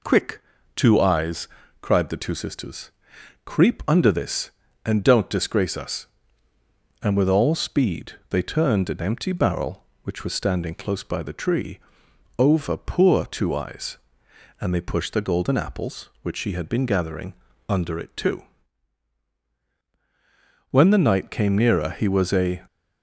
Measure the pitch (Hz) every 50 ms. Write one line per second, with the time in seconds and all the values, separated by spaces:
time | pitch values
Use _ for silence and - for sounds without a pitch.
0 | _ - 175 170 - - - - _ _ _ _ _ _ _ - - 120 107 -
1 | 87 95 87 80 80 82 85 - - _ - - - _ _ _ - - 107 90
2 | 82 76 82 76 - - 85 - - 87 - - - - - - - - _ _
3 | _ _ - - - - _ _ _ - - - 165 240 - - - - 151 185
4 | 139 110 85 82 - - - - - - _ _ _ _ _ _ _ 113 110 107
5 | 95 135 127 117 101 - - 95 - - - 107 95 85 - 78 - - - -
6 | - _ _ _ _ _ _ _ _ _ _ _ _ _ _ _ _ _ _ _
7 | - 104 98 101 95 92 95 98 113 143 165 - - - _ 147 131 104 82 -
8 | - - - - _ _ - 92 90 - - 156 165 147 113 98 92 - 78 90
9 | 85 95 117 - - 185 180 175 143 98 85 76 71 69 95 - _ _ _ _
10 | _ - - - - 90 - - - 101 92 90 85 82 82 - - - 101 95
11 | - _ 87 87 82 - - - - 180 175 139 - - 98 _ _ _ _ _
12 | _ _ _ _ _ _ _ - 127 143 156 156 - - 80 - _ - - -
13 | 190 185 143 87 - - - - 104 87 71 71 71 - - - - - - _
14 | _ _ _ _ _ _ _ - - _ _ _ - 90 90 87 87 - - 87
15 | - - - 107 104 - 87 90 87 - 135 110 76 - - - 90 127 - -
16 | - _ _ _ _ 90 - - - 107 87 90 82 - 110 123 139 120 107 92
17 | 85 80 78 78 78 95 - _ _ _ _ _ _ - 104 95 85 85 82 80
18 | - - _ - - 185 - - - _ _ _ _ _ _ _ _ _ _ _
19 | _ _ _ _ _ _ _ _ _ _ _ _ _ _ _ _ _ _ _ _
20 | _ _ _ _ _ _ _ _ _ _ _ _ _ _ - 131 160 190 208 208
21 | 160 117 98 98 - - - - 107 101 98 101 117 120 101 82 76 80 90 -
22 | 110 98 95 95 92 - 98 92 92 90 90 87 - _ _ _ _ _ _ _